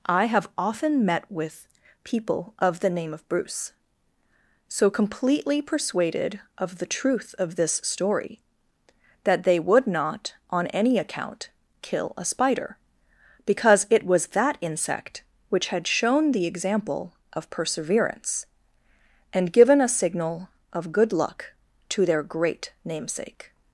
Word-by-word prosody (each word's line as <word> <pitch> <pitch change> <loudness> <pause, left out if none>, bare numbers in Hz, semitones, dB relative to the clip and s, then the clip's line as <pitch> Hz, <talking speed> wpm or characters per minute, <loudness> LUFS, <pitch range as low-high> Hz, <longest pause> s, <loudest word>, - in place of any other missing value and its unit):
I 180 +3 +3
have 225 -3 +1
often 265 +3 +1
met 170 -3 -1
with 160 -3 -8 0.4
people 225 -3 -4
of 180 -2 +1
the 195 - +2
name 170 -3 -5
of 155 - -15
Bruce, - - -3 0.9
so 205 - +3
completely 260 +8 0
persuaded 205 - -1 0.2
of 185 -1 -6
the 180 - -5
truth 265 0 -1
of 185 -3 -3
this 165 -3 +2
story, 195 +4 -2 0.8
that - - +3
they 180 -2 +4
would 185 +11 +5
not 165 +1 -3 0.2
on 175 -1 -1
any 235 +6 +2
account - - -6 0.3
kill - - -4
a - - -9
spider, 255 -1 0 0.7
because 205 -1 +6
it 225 - +5
was 180 -2 +3
that 290 +1 +1
insect 160 -2 -4 0.3
which 190 -4 +1
had 175 -3 -4
shown 280 - +3
the 195 -9 0
example 190 +1 -3 0.2
of 160 - -8
perseverance, 170 +5 -1 0.8
and 180 -2 -1
given 260 +6 +10
a 255 -3 +4
signal 175 -5 -1 0.2
of 170 -2 -6
good 220 +5 +4
luck - - -3 0.4
to 195 -4 +2
their 160 -3 +2
great 160 +1 -3
namesake. - - -8
190 Hz, 135 wpm, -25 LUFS, 170-230 Hz, 0.9 s, given